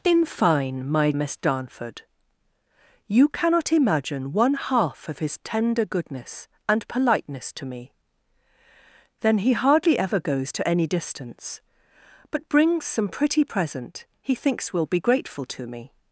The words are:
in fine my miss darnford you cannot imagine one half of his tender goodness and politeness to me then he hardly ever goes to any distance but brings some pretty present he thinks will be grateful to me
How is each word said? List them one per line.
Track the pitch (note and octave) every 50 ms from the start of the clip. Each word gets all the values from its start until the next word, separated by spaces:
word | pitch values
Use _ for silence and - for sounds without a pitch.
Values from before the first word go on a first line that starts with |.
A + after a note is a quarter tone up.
| _
in | F4 F4 E4+ E4
fine | - - - A3 F3 D#3 C#3+ C3+ C3 C3 C3 C3 C3+
my | D3+ D#3 D3 D3+ C#3+
miss | D3 D3 C3+ -
darnford | _ - D#3+ C3+ C3 B2+ A#2+ - - B2 A#2 G#2 - - _ _ _ _ _ _ _ _ _ _ _ _ _ _ _ _ _ _ _ _
you | _ G3+ A#3 C#4
cannot | D4 - - - E4+ E4 E4+ - - D#4+
imagine | D#4+ C#4 A3 E3 D3 C3 - C#3+ C3+ C3 C3+
one | D3 G3+ A#3 C4+ C#4+
half | C4 - - C4 A#3+ F3+ C#3+ - - - -
of | D3+
his | - E3 D3 - -
tender | _ - - A3 A3+ A#3 A#3 A#3 A3
goodness | F#3 - F3+ E3 - C#3 B2+ A#2 - - - - _ _ _ _ -
and | G#3+ A3 -
politeness | - - B3+ C4 C4 G#3+ C#3+ - - C#3 B2+ - - -
to | - C#3+
me | C3 B2+ B2 B2 - _ _ _ _ _ _ _ _ _ _ _ _ _ _ _ _ _ _ _ _ _ - _ _ _ _
then | - A3 A3 G3+
he | F#3 B3 B3
hardly | G#3 A3+ C4+ D4 D#4 - F4+ C4+
ever | - F#3+ F#3 A3 F3+
goes | - D#3 C#3 C3+ C3+ - -
to | - -
any | - F3 F3 E3
distance | D3+ F#3 E3+ - - - - C#3 A#2+ - _ - - - - _ _ _ _ _ _ _ _ - - - - - _
but | - - - _
brings | - D4 D#4 E4 E4+ E4 -
some | - - - G#3 F#3
pretty | - - C#4+ D4 - D#4 C#4+
present | - - G#3+ E3+ D3 - C3 B2 - _ - - _ _ _
he | _ - C4
thinks | - - C#4+ B3+ - - - -
will | F3 D#3+
be | - - F3
grateful | - A#3 B3+ C4+ - - - - C3
to | - - - B2+
me | A#2 B2 A#2+ A#2 C3+ _ _ _ _